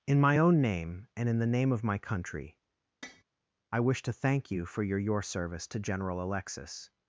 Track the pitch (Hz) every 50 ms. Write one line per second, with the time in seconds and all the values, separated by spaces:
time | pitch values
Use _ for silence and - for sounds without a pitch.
0 | _ - 139 143 143 139 143 147 160 175 175 156 135 113 98 85 82 82 87 92
1 | 107 _ _ 110 120 120 113 113 117 120 120 123 131 135 127 107 110 110 101 98
2 | - - 110 90 87 - - 78 65 - _ _ _ _ _ _ _ _ _ _
3 | - - - _ _ _ _ _ _ _ _ _ _ _ - 120 120 127 127 -
4 | - 120 110 _ - 135 139 139 - - 101 87 85 87 - - 107 95 98 98
5 | 101 107 107 104 95 - - 98 87 85 87 82 - - - 113 101 - 95 95
6 | 95 92 90 90 90 95 98 95 - - - - 69 - - - - _ _ _
7 | _